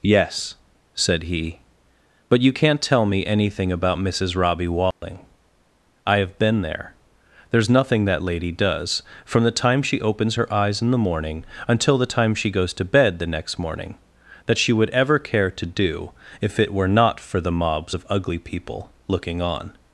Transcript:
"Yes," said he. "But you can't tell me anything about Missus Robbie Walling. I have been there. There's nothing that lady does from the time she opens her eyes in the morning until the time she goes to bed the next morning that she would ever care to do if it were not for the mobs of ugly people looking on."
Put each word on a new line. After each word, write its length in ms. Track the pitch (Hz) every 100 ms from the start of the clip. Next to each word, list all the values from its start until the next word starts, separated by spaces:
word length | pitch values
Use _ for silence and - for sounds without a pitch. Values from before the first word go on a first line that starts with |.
"Yes," 540 | 104 101 85 - - - _ _ _
said 280 | - - 85
he. 360 | 82 87 80 - _ _ _ _ _ _ _
"But 140 | 123
you 120 | 131
can't 300 | 131 156 147
tell 240 | - 131
me 200 | 104 98
anything 480 | 90 104 104 - 92
about 260 | 87 92 90
Missus 360 | 95 - 95
Robbie 340 | 90 87 85 85
Walling. 560 | 85 92 - 87 92 - _ _ _ _ _ _ _ 98
I 120 | 104
have 200 | 95 -
been 220 | 110 110
there. 340 | 80 78 - _ _ _ _ - _
There's 180 | 117 107
nothing 360 | 127 131 113
that 180 | 101 82
lady 300 | 90 85 87
does 500 | 85 98 78 82 - - -
from 180 | - 117
the 80 | 117
time 320 | - 123 131
she 160 | 139 -
opens 360 | 107 104 110
her 180 | 117 110
eyes 280 | 104 101 101
in 100 | 117
the 60 | 127
morning 480 | 101 82 78 78 - - -
until 300 | 117 - 135
the 80 | 127
time 300 | - 110 107
she 160 | 110
goes 220 | 98 90
to 120 | - 92
bed 340 | 139 120 85
the 60 | 82
next 320 | 80 - -
morning 400 | 85 80 - - _ _ _ - -
that 120 | 117
she 160 | -
would 160 | 110 110
ever 260 | 127 131 147
care 320 | - 110 95
to 160 | - 87
do 460 | 90 95 80 - - - -
if 180 | 104 -
it 140 | 107
were 160 | 98 95
not 300 | 104 117 -
for 200 | - 95
the 120 | 85
mobs 440 | 85 82 78 82
of 120 | 90 -
ugly 300 | 101 92 85
people 520 | - 87 - - - _ -
looking 340 | 92 - 87
on." 340 | 87 73 - - _